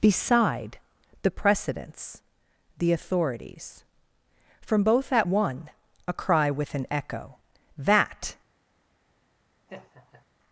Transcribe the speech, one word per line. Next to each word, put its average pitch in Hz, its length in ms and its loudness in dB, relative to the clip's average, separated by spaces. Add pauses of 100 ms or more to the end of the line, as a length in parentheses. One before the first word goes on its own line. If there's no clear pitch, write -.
"Beside, 190 760 2 (440)
the 180 60 4
precedents, - 920 -2 (560)
the 170 160 2
authorities!" - 920 -4 (760)
From 214 200 2
both 233 300 2
at 226 160 2
one 156 460 0 (360)
a 175 60 -4
cry 151 380 2
with 143 240 -4
an 135 160 -2
echo, 135 460 -6 (400)
that! - 580 0 (2250)